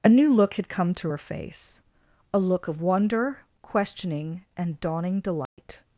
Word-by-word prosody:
A 220 - +9
new 270 +5 +9
look 200 -3 +5
had 205 -3 -3
come 180 -1 0
to 175 -3 -4
her 145 -2 -2
face - - -9 0.5
a 200 - +4
look 185 -2 +1
of 165 +1 -5
wonder, 225 +9 +2 0.2
questioning, 175 -4 -3
and 170 -4 -4
dawning 175 +3 -1
delight. 170 -9 -6
185 Hz, 160 wpm, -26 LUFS, 165-205 Hz, 0.5 s, A